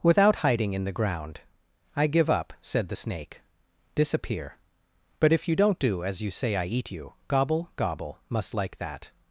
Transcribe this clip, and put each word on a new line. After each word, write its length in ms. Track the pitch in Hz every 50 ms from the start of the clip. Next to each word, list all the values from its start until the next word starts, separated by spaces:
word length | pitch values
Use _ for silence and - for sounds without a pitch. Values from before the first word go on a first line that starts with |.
| -
"Without 340 | 165 170 208 196 214 208
hiding 360 | - - 143 123 104 110 101 95
in 100 | 95 95
the 80 | 98
ground!" 500 | 90 - 110 98 87 82 78 78 78 - _ _ _ _ _ _ _ _ _ _ _
"I 120 | 147 151
give 220 | 151 143 165 156 156
up!" 240 | 123 87 80 _ - _
said 280 | - - - 123 101 87
the 60 |
snake. 480 | 101 - - 110 95 80 73 _ - - _ _ _ _ _ _ _ _ _ _ _
"Disappear! 640 | 151 151 - - 147 - - 95 85 71 69 - _ _ _ _ _ _ _ _ _ _ _ _ _
But 140 | - 151
if 160 | 160 156 - -
you 80 | 160
don't 220 | 156 202 214 185 _
do 260 | - 120 98 87 85
as 180 | 95 98 85
you 80 | 107 101
say, 240 | - - - 117 104
I 120 | 95 87
eat 240 | 90 110 127 - -
you, 240 | 101 80 71 - _ _ _
gobble, 440 | _ 139 135 139 139 160 165 170 - _
gobble, 420 | - 117 90 78 78 85 76 71 _ _ _
must 260 | 117 113 104 -
like 240 | - 107 98 95 -
that!" 340 | - 95 80 73 - - - _ _ _ _